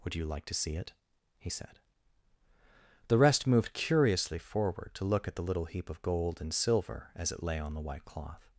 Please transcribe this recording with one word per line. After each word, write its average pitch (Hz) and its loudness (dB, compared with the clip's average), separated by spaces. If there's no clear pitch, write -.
"Would - -6
you 82 -2
like 76 -6
to - -8
see - -4
it?" - -6
he - -8
said. - -10
The 113 6
rest 139 6
moved 120 4
curiously 123 2
forward - -4
to - -6
look 98 2
at - -6
the 87 -4
little 87 -2
heap - -8
of 82 -10
gold 85 -2
and 78 -6
silver - 0
as 85 -4
it - -8
lay 82 -2
on 76 -4
the 78 -6
white 71 -8
cloth. 76 -12